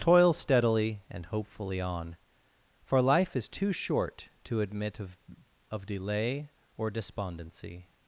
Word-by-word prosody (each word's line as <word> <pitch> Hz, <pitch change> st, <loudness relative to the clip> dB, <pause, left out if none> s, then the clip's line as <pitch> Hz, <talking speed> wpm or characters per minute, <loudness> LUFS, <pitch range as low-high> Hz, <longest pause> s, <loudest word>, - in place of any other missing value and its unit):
Toil 175 Hz, 0 st, +8 dB
steadily 110 Hz, -, +3 dB
and 85 Hz, -1 st, -9 dB
hopefully 100 Hz, -1 st, -4 dB
on, 85 Hz, -2 st, -4 dB, 0.7 s
for 130 Hz, -1 st, +3 dB
life 165 Hz, +7 st, +4 dB
is 130 Hz, -, -1 dB
too 200 Hz, +1 st, -1 dB
short 185 Hz, -, -1 dB, 0.2 s
to 110 Hz, -2 st, -1 dB
admit 105 Hz, +1 st, -4 dB
of 95 Hz, -3 st, -10 dB, 0.5 s
of 105 Hz, -3 st, -7 dB
delay 105 Hz, +8 st, -2 dB, 0.3 s
or 110 Hz, 0 st, -1 dB
despondency. 90 Hz, -4 st, -7 dB
105 Hz, 125 wpm, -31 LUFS, 95-125 Hz, 0.7 s, Toil